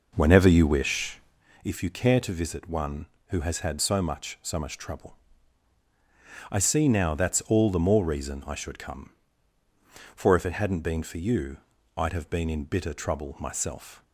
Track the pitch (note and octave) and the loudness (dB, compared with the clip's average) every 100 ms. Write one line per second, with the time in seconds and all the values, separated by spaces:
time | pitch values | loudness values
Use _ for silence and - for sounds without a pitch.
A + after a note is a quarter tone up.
0 | _ - D#2 F#2+ F#2 E2+ D#2 C#2+ - - | _ 2 8 10 10 8 6 2 -2 -6
1 | - - _ _ _ _ - F2+ F2+ - | -8 -12 _ _ _ _ -10 -6 -8 0
2 | B2 B2+ A2 E2+ E2 D2+ - D#2+ D2+ D2 | 2 2 0 -6 -6 -6 -8 -6 -6 -8
3 | D#2+ _ _ F2+ D#2 E2 E2+ D2+ - G2 | -12 _ _ -4 -4 -4 -6 -4 -2 0
4 | E2+ D2 - - - E2+ C#2 - - D#2 | -2 -4 -10 -14 -8 -8 -8 -10 -12 -12
5 | - - _ _ _ _ _ _ _ _ | -14 -20 _ _ _ _ _ _ _ _
6 | _ _ - - - G#2 - D3+ D3+ G#2+ | _ _ -20 -20 -6 -2 0 2 4 4
7 | E2+ D2+ F2+ - - A2 A2 F2+ E2+ G#2+ | 2 0 0 -2 2 4 4 2 4 4
8 | E2 D2 C#2 C#2 C#2+ D2 - - - C2 | 2 -4 -6 -10 -10 -10 -10 -12 -14 -14
9 | - _ _ _ _ _ _ _ _ - | -18 _ _ _ _ _ _ _ _ -20
10 | - - G#2+ F2+ F#2 - G2+ F#2 E2 D#2+ | -20 -2 2 4 2 -4 -2 -2 -2 -4
11 | D#2+ E2+ F#2 A2+ C#2 C#2 _ _ _ - | -6 -6 -2 -2 -4 -12 _ _ _ -6
12 | E2 E2+ D2+ E2+ E2 D#2 C#2+ F#2 E2+ D2 | -4 -4 -6 -4 -2 -4 -4 -6 -6 -8
13 | - D2 C#2+ - C#2 - - - - - | -6 -6 -6 -10 -10 -8 -8 -10 -18 -20
14 | _ | _